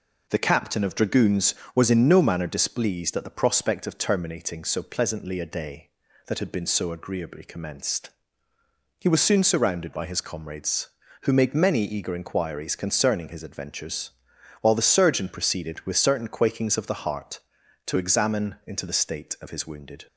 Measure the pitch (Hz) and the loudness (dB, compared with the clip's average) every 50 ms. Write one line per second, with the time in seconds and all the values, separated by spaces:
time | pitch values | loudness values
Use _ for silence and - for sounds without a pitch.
0 | _ _ _ _ _ _ - 104 - - 175 127 - - - 110 101 95 - - | _ _ _ _ _ _ 0 0 4 4 2 2 2 -2 -2 0 0 0 2 2
1 | 110 98 - 131 117 104 101 98 - - - - - - _ 127 123 110 120 113 | 2 4 6 6 6 6 4 4 2 0 -2 -2 -18 -2 _ 2 4 6 6 6
2 | 120 143 180 190 160 117 92 90 90 85 - 98 - - - 123 113 107 90 87 | 8 8 8 6 6 4 2 0 -2 -2 0 -2 -2 -2 -2 -2 -2 -2 -2 -2
3 | 85 - - - - - _ - - 123 - - - - 98 87 - 98 - _ | -4 -4 -4 -4 -6 -6 _ 0 0 2 2 2 0 0 -2 -2 -4 -10 -6 _
4 | - - 104 92 85 82 82 87 - - 85 82 85 - - 92 - - - - | 0 0 0 0 0 -6 -8 -8 -8 -8 -8 -6 -6 -4 -4 -4 -6 -4 -2 0
5 | 120 - 113 104 - 92 95 90 85 82 - 87 78 76 71 78 - _ _ _ | 0 0 0 -6 -4 -4 -4 -4 -4 -4 -4 -6 -6 -6 -10 -12 -16 _ _ _
6 | _ _ _ _ _ - 110 - 104 87 - 90 85 - - - 95 85 85 82 | _ _ _ _ _ -6 -4 -4 -4 -4 -4 -4 -2 -2 -2 -2 -2 -2 -4 -6
7 | - - 95 92 85 78 - - - - - 85 82 78 73 71 - - - - | -6 -6 -6 -6 -6 -8 -12 -16 -16 -14 -10 -10 -10 -10 -10 -10 -8 -6 -6 -6
8 | - - _ _ _ _ _ _ _ _ _ _ _ _ _ _ _ _ _ _ | -8 -12 _ _ _ _ _ _ _ _ _ _ _ _ _ _ _ _ _ _
9 | - 180 160 156 - - 208 196 190 - - 147 120 101 90 87 82 80 - 80 | 2 2 4 4 4 4 4 4 4 4 4 4 2 2 0 -2 -6 -6 -6 -6
10 | 82 80 90 - - - - 80 78 76 76 76 - - - - - _ _ _ | -6 -4 -4 -6 -6 -6 -10 -10 -8 -10 -10 -8 -6 -4 -6 -6 -6 _ _ _
11 | _ _ - _ - 143 131 131 131 131 - 151 175 196 165 117 104 - 104 104 | _ _ -20 _ 0 2 4 4 4 4 2 2 2 2 2 2 0 -2 -4 -6
12 | 87 92 90 87 90 - - 92 82 80 76 73 78 78 - - - 101 - - | -4 -4 -6 -6 -8 -2 -2 0 0 0 -4 -6 -6 -6 -6 -4 -4 -4 0 2
13 | - 131 113 90 82 73 85 80 80 76 - - 71 71 - - 78 80 - - | 2 2 2 0 -4 -8 -10 -12 -12 -12 -10 -10 -10 -10 -10 -10 -10 -8 -8 -8
14 | - - _ _ _ _ _ _ - - - - - 113 113 110 110 - - - | -8 -12 _ _ _ _ _ _ -20 -20 -20 2 4 4 4 6 4 4 6 6
15 | 190 170 - - 98 90 - - - - - 92 80 80 80 - - 95 90 - | 6 6 4 2 -4 -4 -6 -4 -4 -2 -2 -2 -4 -6 -8 -6 -6 -2 0 2
16 | - 135 139 123 117 107 - - 120 110 - - 113 107 - 113 104 - 110 - | 2 2 2 0 -2 -8 0 2 2 2 2 -2 -2 -2 -2 -2 -2 -4 -6 -4
17 | - 80 73 71 - _ - - _ _ _ _ _ _ _ _ _ - - 95 | -2 -4 -4 -4 -8 _ -16 -16 _ _ _ _ _ _ _ _ _ -2 -2 -2
18 | 90 92 - 117 107 110 107 104 104 101 92 - _ - 78 - - 85 85 - | 0 2 2 2 2 2 0 -2 -2 -4 -6 -10 _ -10 -8 -8 -6 -4 -2 -4
19 | - - 82 76 73 _ - _ 76 73 82 76 - 80 76 73 71 65 71 69 | -2 -2 -4 -8 -8 _ -12 _ -10 -10 -8 -8 -8 -8 -10 -12 -12 -14 -14 -16
20 | - _ _ | -16 _ _